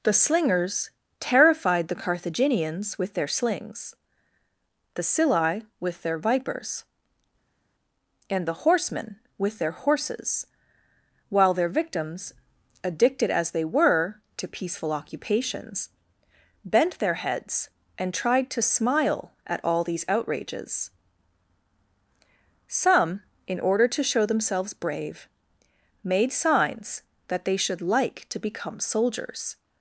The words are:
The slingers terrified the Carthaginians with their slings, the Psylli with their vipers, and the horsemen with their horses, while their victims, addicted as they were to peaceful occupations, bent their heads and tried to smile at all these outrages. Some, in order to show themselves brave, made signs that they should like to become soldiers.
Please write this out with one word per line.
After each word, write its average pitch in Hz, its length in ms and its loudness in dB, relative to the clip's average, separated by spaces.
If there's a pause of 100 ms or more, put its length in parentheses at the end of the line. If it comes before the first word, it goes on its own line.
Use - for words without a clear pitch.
The 208 100 2
slingers 202 760 2 (300)
terrified 247 680 4
the - 140 -4
Carthaginians 180 960 -2
with - 160 -4
their 151 140 -2
slings, - 680 -4 (1000)
the 175 80 -2
Psylli 196 640 2 (120)
with 180 220 -6
their 165 160 -2
vipers, 226 680 -2 (1400)
and 185 180 -2
the 165 180 -4
horsemen 208 520 2 (200)
with 208 220 -4
their 160 140 -2
horses, - 760 -2 (840)
while 190 240 6
their 175 160 0
victims, 180 640 -4 (500)
addicted 208 460 2
as 170 220 -2
they 165 120 0
were 190 560 2 (160)
to 180 100 -8
peaceful 170 460 -6
occupations, - 960 -4 (720)
bent 269 360 2
their 175 160 0
heads - 560 -4 (260)
and 185 160 -4
tried 254 380 0
to 220 120 -2
smile 247 720 0 (140)
at - 180 -4
all 170 180 2
these 170 240 -2
outrages. - 840 -4 (1800)
Some, 202 540 2 (260)
in 185 120 -4
order 202 280 4
to 254 160 -2
show 220 240 2
themselves 208 480 -2
brave, 156 540 -6 (760)
made 196 280 2
signs - 720 0 (280)
that 180 180 -4
they 190 100 0
should 185 240 -2
like 208 480 0
to - 100 -8
become - 400 -8
soldiers. - 800 -2 (240)